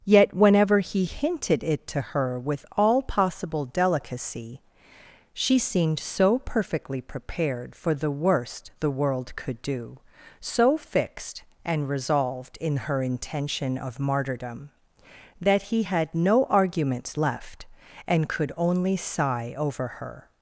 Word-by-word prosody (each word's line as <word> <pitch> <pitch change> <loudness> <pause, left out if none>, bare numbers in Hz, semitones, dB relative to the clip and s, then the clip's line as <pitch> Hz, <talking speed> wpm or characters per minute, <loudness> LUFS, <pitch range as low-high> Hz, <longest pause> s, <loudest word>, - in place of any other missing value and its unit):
Yet 200 0 +8
whenever 205 +1 +7
he 195 0 -1
hinted 285 - -1
it 155 -2 -2
to 140 - -2
her 130 -2 -2
with 145 +2 -4
all 220 +5 +5
possible 185 - -1
delicacy, 130 -6 -2 0.7
she 260 -1 +3
seemed 170 - +1
so 195 +6 +3
perfectly 160 - -3
prepared 130 -3 -5
for 165 - -1
the 150 0 -2
worst 145 -4 -1
the 155 - +1
world 135 -2 -2
could 125 -4 -7
do, 130 -2 -6 0.4
so 255 +5 +3
fixed 310 - -4 0.2
and 155 -4 -1
resolved 130 -2 -1
in 155 -3 -1
her 135 0 -2
intention 130 +1 -3
of 130 -2 -9
martyrdom, 135 -1 -3 0.7
that 200 +2 +3
he 225 +3 0
had 165 -6 -1
no 200 +10 +4
arguments 165 -10 +1
left, 150 -4 -3 0.4
and 160 -3 +2
could 155 -3 -2
only 180 +3 +1
sigh 130 -9 -2
over 140 -4 -3
her. - - -13
155 Hz, 130 wpm, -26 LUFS, 135-190 Hz, 0.7 s, Yet